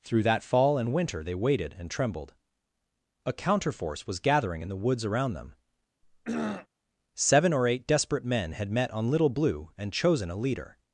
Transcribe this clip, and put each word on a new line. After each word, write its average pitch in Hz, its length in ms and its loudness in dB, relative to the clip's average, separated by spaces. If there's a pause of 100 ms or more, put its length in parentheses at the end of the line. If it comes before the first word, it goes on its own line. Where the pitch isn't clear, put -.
Through 113 200 2
that 110 200 2
fall 139 340 4
and 117 160 0
winter 156 300 -2
they 90 120 -4
waited 98 420 0
and 87 120 -8
trembled. 85 440 -4 (920)
A 131 80 -2
counter 185 380 0
force 76 360 -6
was 92 120 -6
gathering 117 420 0
in 87 80 -8
the 98 60 -6
woods 113 300 0
around 117 280 0
them. 67 220 -10 (1600)
Seven 160 380 4
or 127 140 2
eight 123 200 0
desperate 143 380 0
men 110 280 -2
had 101 180 -4
met 123 200 0
on 113 200 0
Little 160 180 4
Blue 107 480 0
and 101 160 -6
chosen 127 380 0
a 90 60 -6
leader. 117 400 -4 (160)